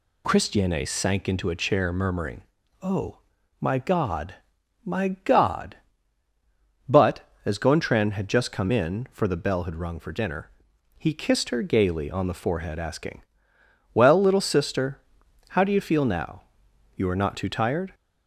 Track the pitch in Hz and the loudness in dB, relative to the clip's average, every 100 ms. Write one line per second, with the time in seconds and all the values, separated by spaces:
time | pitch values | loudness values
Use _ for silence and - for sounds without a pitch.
0 | _ _ - 202 - 104 92 80 67 - | _ _ 0 0 2 0 0 -2 -4 -2
1 | 98 98 - 92 95 82 - 98 90 90 | 0 0 -2 -2 -2 -4 -2 0 0 -2
2 | 95 90 76 58 _ _ _ _ 185 180 | -2 -2 -6 -10 _ _ _ _ -4 -4
3 | - - _ _ _ _ 135 131 - 180 | -4 -12 _ _ _ _ -4 -2 0 0
4 | 131 78 85 - _ _ _ _ - 180 | 0 -4 -6 -14 _ _ _ _ -8 -4
5 | 196 190 - 240 113 82 101 - _ _ | -4 -4 2 4 4 -2 -12 -20 _ _
6 | _ _ _ _ _ _ _ _ - 143 | _ _ _ _ _ _ _ _ 4 6
7 | 117 - - _ - 104 127 156 - 117 | 6 2 -18 _ -6 0 2 2 2 2
8 | 104 104 98 123 - - 98 120 82 101 | 2 -2 0 0 0 -4 0 0 0 -4
9 | 127 - 107 90 98 92 87 82 85 82 | -8 -4 -2 -2 -2 -2 -4 -6 -8 -8
10 | - 87 107 73 - _ _ _ _ _ | -8 -6 -6 -6 -12 _ _ _ _ _
11 | 160 151 - 262 - 240 196 117 95 80 | -4 -2 0 0 0 -4 2 4 4 0
12 | 73 92 92 85 101 85 82 78 80 - | -4 -2 -2 -2 -4 -4 -4 -6 -8 -8
13 | - - _ _ _ _ _ _ _ 110 | -12 -14 _ _ _ _ _ _ _ 6
14 | 127 180 196 196 - 147 147 - 135 139 | 8 8 6 2 2 0 0 -4 -4 -6
15 | _ _ _ _ _ 180 196 202 - 151 | _ _ _ _ _ 0 2 0 2 0
16 | 131 87 - - _ _ _ _ _ - | 2 -2 -4 -12 _ _ _ _ _ -4
17 | 92 90 98 - 98 - 113 151 190 _ | -2 0 -2 -2 -6 0 0 0 -6 _
18 | _ _ | _ _